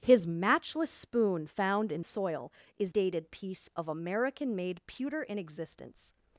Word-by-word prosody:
His 245 -7 +9
matchless 305 - +3
spoon 205 -13 +2
found 200 +6 +1
in 150 - -3
soil 180 -3 -3 0.3
is 200 -5 -1
dated 180 -5 +1
piece 190 -2 -5
of 170 -1 -4
American 220 - -1
made 180 -1 -4
pewter 285 +4 -4
in 205 0 -5
existence. 165 -3 -7
195 Hz, 140 wpm, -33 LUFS, 170-235 Hz, 0.3 s, His